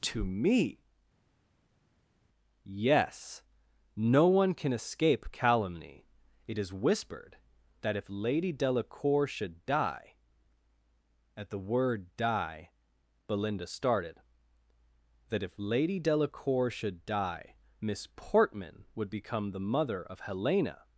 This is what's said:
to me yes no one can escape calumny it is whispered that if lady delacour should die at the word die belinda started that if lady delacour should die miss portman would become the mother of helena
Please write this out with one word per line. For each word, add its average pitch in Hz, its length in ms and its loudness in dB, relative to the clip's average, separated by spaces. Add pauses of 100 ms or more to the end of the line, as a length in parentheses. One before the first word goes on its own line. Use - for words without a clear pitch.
to - 240 -2
me 135 540 2 (1800)
yes 104 800 0 (500)
no 123 340 6
one 190 260 4
can - 180 -2
escape - 640 0
calumny 90 760 0 (400)
it 107 100 -4
is 98 140 -4
whispered 101 680 -2 (440)
that 104 160 0
if - 120 -8
lady 127 440 0
delacour 139 760 2
should 85 380 -8
die 135 500 -2 (1200)
at 104 120 -10
the 101 100 -6
word 110 560 -2
die 85 560 -2 (560)
belinda 101 400 -2
started 104 540 -2 (1040)
that 101 160 -2
if 90 140 -8
lady 139 420 0
delacour 143 720 0
should 98 360 -6
die 95 500 -4 (260)
miss 107 340 -4
portman - 720 0 (100)
would 107 140 -4
become 104 420 -4
the 95 140 -4
mother 113 380 -2
of - 180 -14
helena 107 640 -2 (120)